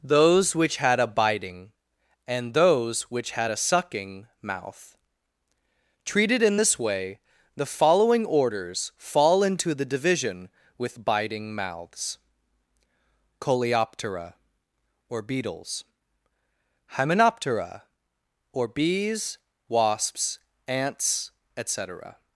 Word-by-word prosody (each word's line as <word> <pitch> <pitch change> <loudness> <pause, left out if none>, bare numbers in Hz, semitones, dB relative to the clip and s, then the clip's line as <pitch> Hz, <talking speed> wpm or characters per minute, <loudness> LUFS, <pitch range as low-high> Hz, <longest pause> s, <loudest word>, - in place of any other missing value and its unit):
those 165 +6 +6
which 160 -1 +2
had 125 -3 +3
a 125 - +5
biting 105 -4 -1 0.6
and 125 -1 -4
those 120 -9 +4
which 120 -1 -6
had 115 -1 -2
a 110 - -4
sucking 105 - -1 0.2
mouth; 95 -4 -10 1.1
treated 220 +4 +3
in 210 -2 +5
this 215 - +5
way, 100 -3 -4 0.4
the 145 -1 -4
following 215 - +4
orders 105 - -1
fall 165 +7 +4
into 180 -5 0
the 140 0 -4
division 140 - -1 0.3
with 120 -2 -8
biting 110 0 -2
mouths: 85 -4 -7 1.2
Coleoptera, 115 -8 -2 0.7
or 115 -2 -6
beetles; 130 +2 -6 1.0
Hymenoptera, 230 - +1 0.7
or 125 -3 -2
bees, 195 - -2 0.3
wasps, 110 -2 +1 0.3
ants, 130 +2 -1 0.3
et - - -8
cetera. - - -6
125 Hz, 95 wpm, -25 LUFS, 110-170 Hz, 1.2 s, those